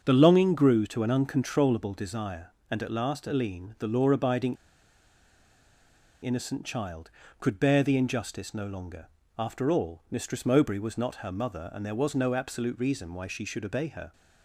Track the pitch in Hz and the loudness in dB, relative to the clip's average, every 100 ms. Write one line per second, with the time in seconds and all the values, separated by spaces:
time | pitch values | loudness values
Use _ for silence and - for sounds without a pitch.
0 | - 131 160 185 190 160 139 113 104 120 | 4 8 10 8 4 6 6 6 2 -2
1 | 110 135 135 139 123 - 139 113 104 95 | 0 0 0 -2 0 2 2 2 -2 -8
2 | 98 110 104 85 85 _ _ 110 107 113 | -8 -6 -8 -10 -14 _ _ -6 -4 -4
3 | 123 143 160 143 113 90 92 107 110 120 | -4 -4 -4 -2 -2 -6 -14 -8 -2 2
4 | 135 135 131 123 127 127 _ _ _ _ | 4 4 2 0 -2 -6 _ _ _ _
5 | _ _ _ _ _ _ _ _ _ _ | _ _ _ _ _ _ _ _ _ _
6 | _ _ 127 123 - 135 - 127 95 80 | _ _ -4 -4 -4 -8 -6 -6 -6 -10
7 | 82 - - _ - 98 139 143 139 135 | -16 -20 -20 _ -4 2 4 4 4 2
8 | 123 123 - - 98 110 101 98 87 85 | 2 -2 -6 -10 -10 -8 -8 -8 -10 -14
9 | - _ _ - 113 - 127 170 85 82 | -18 _ _ -8 -8 -2 0 0 -2 -10
10 | _ 120 - 127 123 135 127 98 110 110 | _ -8 -6 -4 4 4 4 -2 -4 -4
11 | 123 - 104 92 123 90 82 104 104 107 | -6 -6 -8 -6 -6 -6 -10 -8 -6 -2
12 | 147 139 127 127 135 - 120 117 131 139 | -2 0 0 -2 -4 -6 -6 -2 -4 -4
13 | 82 90 92 - 104 120 101 123 156 - | -6 -8 -8 -8 -8 -8 -6 -4 -6 -8
14 | 80 _ _ _ | -14 _ _ _